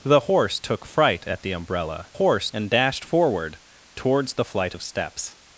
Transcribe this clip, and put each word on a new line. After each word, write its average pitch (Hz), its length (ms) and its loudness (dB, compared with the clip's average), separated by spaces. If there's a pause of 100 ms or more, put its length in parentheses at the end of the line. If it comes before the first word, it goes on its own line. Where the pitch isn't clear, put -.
The 139 180 6
horse 156 380 2
took - 260 -4
fright 131 420 2
at 92 160 -6
the 95 80 -4
umbrella, 85 600 -4
horse, 156 400 0
and 107 180 -4
dashed 127 340 2
forward 98 540 0 (360)
towards 131 400 0
the 120 100 -2
flight 92 300 -2
of 87 100 -14
steps. - 540 -8 (220)